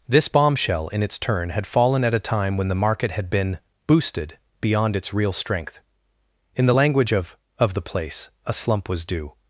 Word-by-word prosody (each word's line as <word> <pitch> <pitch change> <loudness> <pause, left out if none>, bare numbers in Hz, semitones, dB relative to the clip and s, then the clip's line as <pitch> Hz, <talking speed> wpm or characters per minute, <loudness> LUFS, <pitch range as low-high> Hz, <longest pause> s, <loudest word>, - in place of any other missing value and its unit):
This 145 +5 +7
bombshell, 135 - +3
in 105 +3 -3
its 105 - +1
turn, 90 -8 -2
had 100 +2 -4
fallen 125 +4 +2
at 115 -1 +1
a 115 - +2
time 100 -2 -2
when 95 -1 -2
the 95 - -2
market 105 +3 0
had 100 -4 -6
been 95 -3 -1 0.3
"boosted" 150 - +1 0.2
beyond 110 -1 0
its 95 - -4
real 105 -1 0
strength. 90 -3 -3 0.8
In 125 - +2
the 125 - +5
language 135 -3 +3
of 95 -5 -2 0.2
of - - +2
the - - -3
place, - - -3 0.2
a - - -2
slump 105 -5 +2
was 85 -3 -2
due. 80 -5 -7
105 Hz, 195 wpm, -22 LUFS, 95-120 Hz, 0.8 s, This